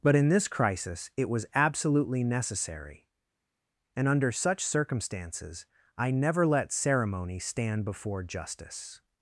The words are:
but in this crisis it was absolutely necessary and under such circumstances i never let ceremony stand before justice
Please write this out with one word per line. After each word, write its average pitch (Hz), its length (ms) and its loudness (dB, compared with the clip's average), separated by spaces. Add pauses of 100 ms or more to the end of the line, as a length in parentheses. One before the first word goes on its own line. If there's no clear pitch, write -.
but 143 120 6
in 143 140 6
this 196 180 4
crisis 92 680 -2
it 127 140 0
was 110 240 -2
absolutely 143 680 2
necessary 95 840 -4 (880)
and 135 140 2
under 139 220 4
such 180 300 -2
circumstances 95 1040 -4 (300)
i 127 140 0
never 156 340 2
let 147 280 2
ceremony 98 680 0
stand 107 460 -4
before 98 380 -6
justice - 800 -12 (180)